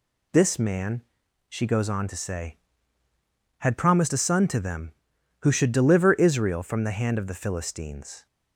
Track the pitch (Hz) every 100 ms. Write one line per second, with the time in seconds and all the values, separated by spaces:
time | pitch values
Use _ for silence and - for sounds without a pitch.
0 | _ _ _ 151 185 - 110 95 98 117
1 | _ _ _ _ _ - 113 113 107 101
2 | 98 92 - 90 82 - _ _ _ _
3 | _ _ _ _ _ _ 131 117 170 175
4 | 165 135 - 180 196 120 92 80 80 _
5 | _ _ _ _ 147 135 135 127 131 180
6 | 190 - 175 135 104 85 90 113 107 101
7 | 120 113 95 90 104 87 - - 76 71
8 | - - _ _ _